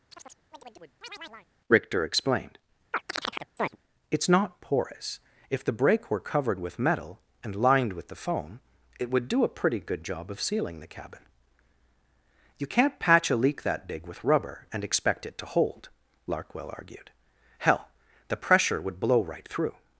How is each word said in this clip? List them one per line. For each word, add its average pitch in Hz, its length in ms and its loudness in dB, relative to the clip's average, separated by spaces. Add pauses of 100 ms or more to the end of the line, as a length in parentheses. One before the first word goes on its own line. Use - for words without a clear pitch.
(1700)
Richter 101 340 4
explained, - 540 -4 (1500)
"It's - 180 0
not 190 320 2
porous. - 580 -2 (300)
If - 160 -2
the 127 80 0
break 147 380 2
were 101 100 0
covered 127 380 0
with 87 200 -6
metal 120 400 -2 (240)
and 101 120 -6
lined 123 380 4
with 85 160 -10
the - 60 -12
foam, 110 460 -6 (380)
it 120 100 -4
would 127 200 2
do 247 140 4
a - 160 0
pretty 127 220 2
good 85 220 -4
job 85 280 -6
of 101 100 -8
sealing 120 380 -4
the 78 160 -14
cabin." - 280 -16 (1400)
"You 139 80 -4
can't 277 320 2
patch 165 320 4
a 127 60 4
leak 139 260 2
that 87 240 -2
big 85 200 -8
with 87 160 -12
rubber 117 480 0
and 101 140 -4
expect - 400 -2
it - 140 -10
to - 80 -12
hold," - 420 -2 (380)
Larkwell 78 500 -6
argued. - 340 -18 (480)
"Hell, - 300 2 (400)
the - 80 0
pressure 180 440 2
would 92 200 -6
blow 117 220 4
right 80 260 -10
through." - 280 -4 (240)